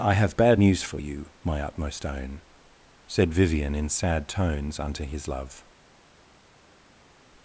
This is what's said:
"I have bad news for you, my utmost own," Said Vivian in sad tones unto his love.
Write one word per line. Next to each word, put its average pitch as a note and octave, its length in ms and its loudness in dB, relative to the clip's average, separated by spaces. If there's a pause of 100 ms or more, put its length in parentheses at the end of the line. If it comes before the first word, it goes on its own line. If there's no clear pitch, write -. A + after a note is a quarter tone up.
"I G#2 120 4
have G#2 200 2
bad A#2 240 6
news G2 240 6
for - 200 -8
you, D2 300 -8 (160)
my D#2 180 -2
utmost D2+ 420 -6
own," C#2 380 -8 (640)
Said F2+ 260 2
Vivian D#2 440 2
in D2+ 140 -2
sad D#2+ 380 -2
tones D2+ 520 -2
unto D2 240 -6
his D2 240 -8
love. C2 360 -10 (1800)